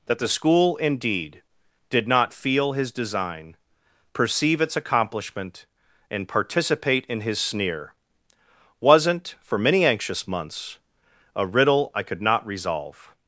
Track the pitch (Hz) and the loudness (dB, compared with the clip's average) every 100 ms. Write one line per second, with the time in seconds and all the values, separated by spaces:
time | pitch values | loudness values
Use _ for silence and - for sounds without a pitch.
0 | - 120 151 - 160 170 180 160 151 135 | -4 -2 -2 0 2 4 4 2 -2 -2
1 | 120 95 78 78 _ _ _ _ _ 123 | -2 -4 -6 -16 _ _ _ _ _ -2
2 | 113 127 120 - 139 135 139 135 127 123 | 2 2 2 -2 -2 0 0 -4 -6 -6
3 | 110 101 90 82 80 85 _ _ _ _ | -6 -4 -6 -10 -16 -20 _ _ _ _
4 | _ - 117 - 151 160 156 151 - 123 | _ -2 0 2 0 2 0 -2 0 0
5 | 110 110 - - 95 - _ _ _ _ | 0 -4 -8 -10 -12 -14 _ _ _ _
6 | _ 104 95 110 98 170 160 160 143 131 | _ -8 -2 -2 0 -2 0 -2 0 -2
7 | - 113 110 104 - 107 95 80 73 _ | -2 -6 -4 -4 -4 -2 -4 -4 -12 _
8 | _ _ _ _ _ _ _ _ 123 156 | _ _ _ _ _ _ _ _ 6 6
9 | 160 175 - - _ 107 120 185 160 107 | 6 -2 -6 -20 _ 0 2 4 4 2
10 | - 92 - 90 78 - - - _ _ | -4 -6 -4 -6 -6 -12 -14 -16 _ _
11 | _ _ _ - 95 117 135 143 143 104 | _ _ _ -4 0 4 4 4 0 -6
12 | - 87 107 113 107 98 87 78 73 - | -6 -2 2 2 0 -6 -4 -4 -6 -16
13 | - _ | -20 _